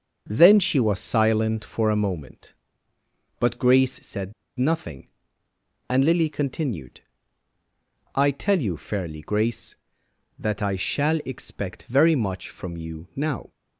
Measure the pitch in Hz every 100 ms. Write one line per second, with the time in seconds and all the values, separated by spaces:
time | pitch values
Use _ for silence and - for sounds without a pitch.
0 | _ _ - 113 175 214 - 139 110 98
1 | - 117 110 110 110 110 - - 110 107
2 | 101 87 67 - - _ _ _ _ _
3 | _ _ _ _ 120 - 123 131 131 -
4 | - - 95 - _ - 135 165 - 67
5 | - _ _ _ _ _ _ _ _ 131
6 | 139 170 160 - 139 - 147 90 64 -
7 | _ _ _ _ _ _ _ _ _ _
8 | _ - 143 135 - 190 110 80 - 101
9 | 85 78 - 104 117 117 - - _ _
10 | _ _ _ - 110 104 101 98 - -
11 | 147 160 131 127 - - 95 - - 127
12 | 165 151 101 92 - - 90 85 82 80
13 | 85 - 151 107 - _ _